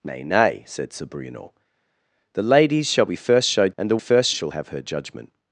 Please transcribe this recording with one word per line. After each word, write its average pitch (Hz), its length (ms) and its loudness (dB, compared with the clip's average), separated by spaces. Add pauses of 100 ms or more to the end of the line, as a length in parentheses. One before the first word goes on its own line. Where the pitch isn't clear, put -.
Nay, 65 200 -10
nay, 95 420 2
said - 280 -10
Sir - 120 -12
Breunor, 62 460 -14 (800)
the 101 100 -4
ladies 147 480 4
shall 113 140 4
be 90 100 -2
first 123 340 2
showed 98 280 2
and 104 140 -4
the 113 60 4
first 123 340 2
shall 76 220 -6
have 76 180 -8
her 71 120 -8
judgment. 69 520 -10 (180)